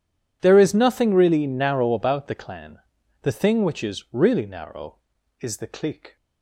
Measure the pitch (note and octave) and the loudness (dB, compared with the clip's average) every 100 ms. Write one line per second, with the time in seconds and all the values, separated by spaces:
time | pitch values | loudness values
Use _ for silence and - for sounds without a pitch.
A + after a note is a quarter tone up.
0 | _ _ _ _ F3+ G3 G3 G#3 B3 A#3 | _ _ _ _ 4 6 6 4 0 2
1 | A#3 F#3 F3+ D#3 C#3+ C3 C#3 C#3 A#2+ A2+ | 2 4 4 2 0 -2 -2 0 0 0
2 | B2+ C#3 - A2+ - F2+ D2+ D2+ _ _ | -2 -4 -6 -12 -12 -16 -16 -20 _ _
3 | _ _ - - G3+ A3+ F#3+ - A2 F#2+ | _ _ -8 -2 0 0 -2 -4 -8 -8
4 | _ A#2 G3 G#3 G#2 F2+ D#2 D#2 D2+ _ | _ 0 0 0 -6 -12 -14 -12 -14 _
5 | _ _ _ _ B2 G#2+ A2 - D#3 - | _ _ _ _ -12 -10 -14 -8 -10 -10
6 | - _ _ _ | -20 _ _ _